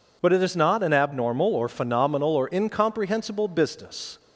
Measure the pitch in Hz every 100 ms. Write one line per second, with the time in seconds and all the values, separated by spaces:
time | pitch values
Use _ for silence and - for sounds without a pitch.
0 | _ _ 175 185 185 175 156 220 180 147
1 | 143 139 120 123 196 156 120 - 123 120
2 | 139 147 147 151 131 180 214 - 220 220
3 | 190 220 - 208 214 165 147 - 98 -
4 | - - _